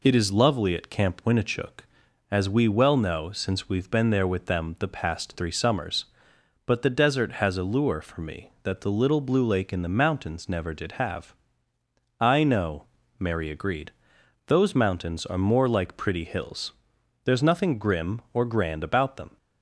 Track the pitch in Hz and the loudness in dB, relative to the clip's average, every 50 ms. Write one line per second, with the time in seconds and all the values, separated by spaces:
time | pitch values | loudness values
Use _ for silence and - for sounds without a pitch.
0 | - 135 127 120 107 95 98 104 123 151 143 123 104 95 87 82 - _ - - | 6 6 4 6 2 2 4 4 4 4 4 2 0 0 0 -2 -6 _ -2 0
1 | 101 92 82 - _ 113 120 117 95 - - - - - _ - - _ _ _ | 0 0 0 -2 _ 0 2 2 0 -2 -6 -8 -8 -10 _ -20 -20 _ _ _
2 | _ _ _ _ _ _ 101 101 95 98 101 117 120 110 101 110 131 143 147 131 | _ _ _ _ _ _ -2 0 0 2 2 4 4 4 4 4 4 4 4 2
3 | 107 90 82 78 78 90 104 - - - 95 92 - - 95 92 90 - - 113 | 2 0 -2 -4 -6 -8 -8 -6 -4 -2 -2 -4 -2 -2 -4 -4 -2 0 0 2
4 | 113 117 107 98 95 92 92 90 - - 90 82 82 82 85 _ - 92 - - | 2 4 2 2 2 0 -2 -4 -2 -2 -2 -2 -2 -4 -6 _ -8 -8 -6 -4
5 | - 85 82 - - - - - 90 - - - - 120 110 87 76 85 - - | -4 -4 -4 -4 -8 -12 -8 -6 -6 -4 -4 -2 0 0 0 -2 -6 -6 -6 -6
6 | - _ _ _ _ _ _ _ _ _ _ _ _ - 123 120 - 135 123 139 | -6 _ _ _ _ _ _ _ _ _ _ _ _ -2 -2 0 0 0 2 4
7 | 147 147 135 135 117 - - - 104 98 92 92 90 95 110 139 147 131 82 78 | 2 2 2 0 -2 -2 -2 -2 -2 0 0 -2 -4 -2 -2 0 0 0 -2 -4
8 | - - - - 82 78 - - - - _ _ _ - 95 - - 101 101 107 | -8 -12 -10 -10 -10 -8 -10 -12 -16 -20 _ _ _ -8 -6 -4 -4 -2 0 0
9 | 123 139 151 151 139 127 127 131 123 113 101 95 95 - 98 90 87 85 92 113 | 2 2 2 0 0 0 0 2 2 2 0 0 0 -2 -4 -4 -2 -2 0 0
10 | 143 160 156 - - 82 80 85 - - 90 85 80 85 78 - - - - - | 2 0 0 -4 -6 -10 -10 -10 -6 -6 -4 -4 -4 -6 -8 -8 -10 -12 -4 -4
11 | 131 104 85 80 - - _ _ _ _ _ _ _ _ _ _ _ _ _ _ | -4 -4 -4 -10 -12 -16 _ _ _ _ _ _ _ _ _ _ _ _ _ _
12 | _ _ _ _ 113 120 135 151 156 147 123 101 87 80 76 73 - _ _ _ | _ _ _ _ 2 4 4 4 4 4 4 2 0 -2 -6 -8 -14 _ _ _
13 | _ _ _ _ 95 87 85 82 80 76 76 - - 98 90 76 - - _ _ | _ _ _ _ -4 -2 -2 -2 -4 -6 -8 -6 -4 -4 -4 -4 -10 -14 _ _
14 | _ _ _ _ _ _ _ _ _ - 143 175 202 202 - 131 113 101 90 85 | _ _ _ _ _ _ _ _ _ 2 2 4 4 2 2 2 2 2 0 -2
15 | - 85 82 82 - - 92 92 95 101 117 127 131 123 117 101 90 - - - | -4 -6 -6 -6 -6 -6 -2 0 2 2 4 4 2 2 2 0 0 -2 -8 -4
16 | - 104 92 85 82 - - 92 71 - - - - - _ _ _ _ _ _ | -4 -2 -2 -2 -6 -6 -6 -8 -8 -8 -10 -12 -12 -12 _ _ _ _ _ _
17 | _ _ _ _ _ - 127 123 143 160 170 170 202 180 135 107 101 104 95 82 | _ _ _ _ _ 0 2 4 4 2 2 2 0 -2 -2 0 2 0 2 2
18 | 82 87 107 120 _ _ _ 120 123 120 110 110 92 82 80 78 80 78 - 127 | 0 -4 -4 -6 _ _ _ -2 -2 0 0 0 0 0 -2 -4 -4 0 2 0
19 | 135 131 - - 87 - _ _ _ _ _ _ | 0 0 -4 -12 -16 -16 _ _ _ _ _ _